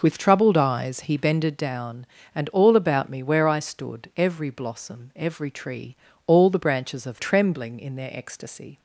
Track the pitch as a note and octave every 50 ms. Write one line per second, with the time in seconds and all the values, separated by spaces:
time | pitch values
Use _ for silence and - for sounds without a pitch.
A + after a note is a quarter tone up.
0 | - D#3+ - - - G3+ G3 F#3+ A3 A3 F#3 D#3+ C#3 C3+ B2+ B2 B2+ C3 B2+ -
1 | - - D3+ C#3 C3 D3+ D#3 D#3+ D#3 D#3+ D3 - D3+ C3+ B2+ B2 A#2+ A#2+ A#2 B2
2 | B2+ _ _ - - - _ D#3 D3 - - G3 G3 A3+ A3+ A3 E3+ E3+ C#3+ C3+
3 | C3+ - C3+ C3 C3 C3+ D#3 D#3+ D#3 D#3 D3+ D3+ D3 - - - C3+ A#2+ A#2 A#2
4 | - - _ - F3 F#3 E3+ D#3+ D3+ C#3 B2 - B2+ A#2 A#2 - - - A2 A#2+
5 | A#2+ C3 _ - D#3 E3 D#3 - D3+ C#3+ _ - - C3+ B2+ A#2 A#2+ A#2+ B2+ _
6 | _ _ _ _ _ - E3 F3 F#3 F#3+ F#3 F3+ - D#3 C3+ B2+ C3 - - C3
7 | - C3 A2+ - - - - G3 G#3 F#3+ E3 C3 A#2+ A#2 A#2+ A#2+ - C#3 C3 C3
8 | C3 C3 - B2 - - - - - - - - C#3 C3+ C#3 _